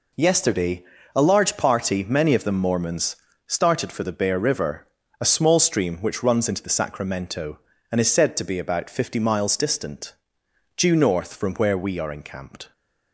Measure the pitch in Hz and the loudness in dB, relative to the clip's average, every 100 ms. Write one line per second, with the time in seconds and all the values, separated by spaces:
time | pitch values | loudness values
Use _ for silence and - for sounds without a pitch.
0 | _ - 170 180 127 95 87 92 - - | _ 0 2 4 0 2 0 -2 -10 -20
1 | - 135 151 208 190 - 143 117 - 98 | -4 2 4 4 2 2 2 2 2 -2
2 | 98 139 160 113 104 95 92 90 85 85 | 0 2 4 2 2 0 0 0 -2 -4
3 | - - _ _ _ - 175 165 - - | -6 -8 _ _ _ 0 0 0 -4 -6
4 | 92 87 95 92 117 131 80 73 _ _ | -8 -2 -2 0 0 0 -2 -4 _ _
5 | _ _ - - 160 165 - 107 90 85 | _ _ -2 2 4 4 4 0 -2 -2
6 | 104 - 123 117 113 98 - - - - | -6 0 2 2 0 -4 -4 -4 -4 -4
7 | 95 92 90 - 78 76 _ _ _ 117 | -4 -4 -6 -8 -8 -10 _ _ _ 0
8 | 113 - 151 - 92 90 85 85 - - | 2 4 2 0 -4 -4 -2 -4 -4 -6
9 | 127 117 110 107 104 - 147 - 76 71 | -4 -2 0 0 0 -2 -2 -4 -6 -10
10 | - _ _ _ _ _ _ - 180 165 | -16 _ _ _ _ _ _ 0 2 4
11 | 131 90 85 - 98 90 107 95 98 87 | 4 2 -4 -6 -6 0 0 0 -2 -4
12 | 78 73 76 69 67 - - _ _ _ | -6 -8 -12 -16 -16 -18 -20 _ _ _
13 | _ | _